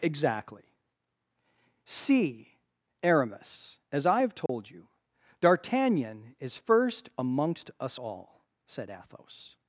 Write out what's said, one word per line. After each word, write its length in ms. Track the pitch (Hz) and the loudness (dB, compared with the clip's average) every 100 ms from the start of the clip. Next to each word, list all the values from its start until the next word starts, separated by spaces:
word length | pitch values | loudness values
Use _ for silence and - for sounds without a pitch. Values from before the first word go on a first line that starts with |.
"Exactly." 720 | 170 143 147 110 - 101 _ _ _ _ _ _ _ _ _ _ _ _ | -2 0 0 0 -8 -20 _ _ _ _ _ _ _ _ _ _ _ _
"See, 680 | - - - 269 165 113 - _ _ _ _ _ | -10 -6 2 4 4 -4 -20 _ _ _ _ _
Aramis, 760 | 175 160 120 98 - - - - _ | 4 4 2 -6 -18 -18 -20 -20 _
as 160 | 143 165 | 0 2
I 140 | 214 | 2
have 140 | 254 | 0
told 360 | - 151 120 101 | -2 -6 -6 -8
you, 180 | 87 - _ _ _ _ _ | -20 -20 _ _ _ _ _
D'Artagnan 960 | 175 175 - 254 269 180 110 107 113 - | 6 6 2 0 4 2 0 -8 -18 -12
is 180 | 127 - | -12 -10
first 520 | - 226 254 226 - - | 2 4 4 -2 -12 -6
amongst 540 | 127 131 160 165 - - | -2 0 -2 -4 -10 -10
us 200 | 131 - | -10 -8
all," 440 | 120 92 92 _ _ _ _ | -10 -10 -14 _ _ _ _
said 240 | - 98 | -12 -12
Athos. 640 | 92 - - - - - _ | -14 -18 -20 -20 -20 -20 _